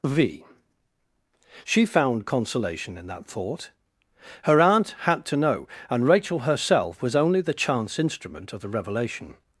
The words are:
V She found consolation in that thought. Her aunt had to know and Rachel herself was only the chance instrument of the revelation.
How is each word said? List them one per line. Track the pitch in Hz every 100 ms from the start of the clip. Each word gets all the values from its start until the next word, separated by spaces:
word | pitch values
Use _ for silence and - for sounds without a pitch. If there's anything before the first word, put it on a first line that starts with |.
V | 139 147 113 76 - _ _ _ _ _ _ _ _ _ _ -
She | - 220
found | 226 165 135 117
consolation | - 135 110 131 98 82 - 90
in |
that | 90 90 -
thought. | 110 95 165 - _ _ _ _ _ - -
Her | - 151
aunt | 175 214 - -
had | - 165
to | - 143
know | 151 98 - - -
and | 123 127
Rachel | 196 - 170
herself | 127 143 - 160 85 87
was | 127
only | 143 160 185
the | 165
chance | 143 - 127 107 -
instrument | 160 - - 78 98
of | 101
the | 98
revelation. | 107 101 107 117 - 76 - _ _